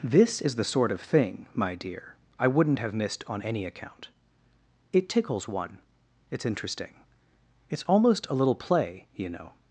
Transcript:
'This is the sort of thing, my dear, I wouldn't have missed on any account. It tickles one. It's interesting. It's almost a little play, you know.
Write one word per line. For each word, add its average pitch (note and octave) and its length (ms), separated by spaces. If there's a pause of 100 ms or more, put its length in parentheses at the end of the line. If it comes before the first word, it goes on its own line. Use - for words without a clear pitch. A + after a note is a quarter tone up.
'This E3 380
is C3 160
the A2+ 80
sort A#2 300
of F2+ 80
thing, G#2 520
my F#2 220
dear, F#2 400 (240)
I B2+ 80
wouldn't C#3+ 320
have A2+ 140
missed G#2+ 340
on G#2 160
any G#2+ 240
account. - 440 (840)
It F#3 160
tickles - 380
one. F#2 320 (500)
It's - 160
interesting. - 480 (760)
It's D#3 160
almost G#3+ 420
a D3+ 60
little C3 180
play, G2 600
you F#2 140
know. E2+ 240 (180)